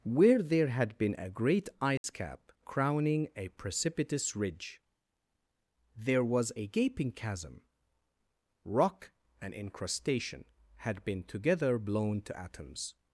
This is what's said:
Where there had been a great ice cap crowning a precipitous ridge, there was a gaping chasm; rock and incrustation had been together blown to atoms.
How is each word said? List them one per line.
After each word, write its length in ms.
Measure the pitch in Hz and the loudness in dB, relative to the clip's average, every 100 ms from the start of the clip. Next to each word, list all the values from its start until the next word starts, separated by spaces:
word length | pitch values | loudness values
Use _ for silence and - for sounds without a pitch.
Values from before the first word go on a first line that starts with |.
Where 380 | 110 127 214 254 | 0 6 8 6
there 280 | 160 160 147 | 4 2 2
had 280 | 123 113 - | 2 -2 2
been 160 | 107 - | 0 0
a 100 | 92 | -6
great 400 | 95 120 196 - _ | 0 2 2 -2 _
ice 300 | 135 135 - | 0 0 -4
cap 420 | - 85 65 _ _ | -8 -8 -8 _ _
crowning 640 | - - 139 147 151 151 156 | -6 0 2 2 2 2 -2
a 140 | - 95 | -6 -10
precipitous 840 | - 98 - 165 160 143 143 - | -8 -6 -2 -2 -2 -2 -2 -2
ridge, 460 | 104 98 82 - - _ _ _ _ _ _ _ _ _ _ _ | -2 -2 -4 -14 -16 _ _ _ _ _ _ _ _ _ _ _
there 300 | 113 117 131 | -6 2 4
was 260 | 120 123 117 - | 4 2 2 -4
a 120 | 104 | -2
gaping 440 | 220 254 - 131 | 2 2 2 -4
chasm; 520 | - 110 95 80 62 _ _ _ _ _ _ _ _ _ _ | -2 -6 -6 -8 -16 _ _ _ _ _ _ _ _ _ _
rock 480 | 101 107 185 185 - _ _ _ | -2 2 2 0 -20 _ _ _
and 100 | 98 | -10
incrustation 920 | - 101 - 92 - - 127 - - - _ _ - 117 | -8 -10 -6 -6 -4 0 -2 -2 -12 -18 _ _ -8 -6
had 160 | 95 | -4
been 200 | - 95 | -4 -6
together 540 | 90 104 127 180 143 120 | -6 -2 0 2 2 0
blown 440 | 104 104 107 104 | 0 0 2 -2
to 180 | - - | -4 -10
atoms. 540 | 90 - 69 71 - - _ | -10 -12 -14 -10 -12 -14 _